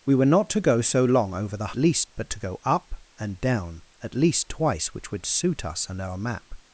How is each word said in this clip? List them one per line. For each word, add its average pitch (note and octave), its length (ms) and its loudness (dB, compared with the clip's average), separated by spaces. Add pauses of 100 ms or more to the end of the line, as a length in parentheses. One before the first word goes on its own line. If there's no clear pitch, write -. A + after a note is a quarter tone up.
We C#3 120 4
were C3 100 6
not F3 260 4
to G#3+ 100 0
go A#2+ 200 4
so B2+ 240 2
long A#2 300 2
over G2 200 -4
the G#2 200 -6
least, D3+ 400 2
but A2+ 160 -6
to - 80 -6
go F#2 240 -8
up - 380 -2 (180)
and G2+ 220 -6
down F2+ 420 -2 (200)
at - 120 -10
least D#3 360 2
twice, C#3 420 -2
which - 180 -12
would G2 140 -8
suit - 400 -2
us - 240 -6
and F#2 140 -8
our F#2 160 -6
map. G#2+ 420 -8 (140)